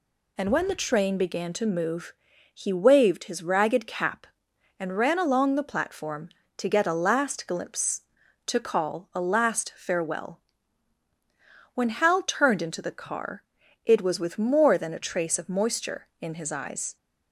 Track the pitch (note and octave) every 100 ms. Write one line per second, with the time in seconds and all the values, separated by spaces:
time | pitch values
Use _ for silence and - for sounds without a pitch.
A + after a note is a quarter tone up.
0 | _ _ _ - G3 C#4+ F#4+ F#4 - A3+
1 | G3 F#3+ F3+ F3 F3 E3+ A3 F3 E3 E3+
2 | - _ _ _ _ - G#3 F3+ G#3+ C#4+
3 | A3 D#3+ - E3+ E3 F#3+ A3 B3 A3 -
4 | D#3+ - - _ _ _ _ _ F#3+ F#3
5 | B3+ F4 E4+ B3+ C#4 C#4 C#4+ F3 - -
6 | D#3 D3+ E3 _ _ - G3 G#3 G3 E3
7 | F3+ B3 C#4 - - F3 - - - -
8 | _ _ _ _ - A#3+ A#3 F3+ D3+ D#3
9 | F#3+ F#3 F3+ G#3+ A#3 G#3+ - - - F3
10 | D#3 D#3 - E3+ _ _ _ _ _ _
11 | _ _ _ _ _ - _ - A#3+ A3
12 | E4 F#4+ - - C#4 F#3 E3 - F3+ -
13 | - - - G3 _ _ _ _ - A3
14 | F#3 E3+ E3+ - A3 D4 D4 F3 E3 E3
15 | - F#3 E3 - E3 F#3 A3+ - - -
16 | _ _ E3 D#3+ D#3 D3 - - - -
17 | _ _ _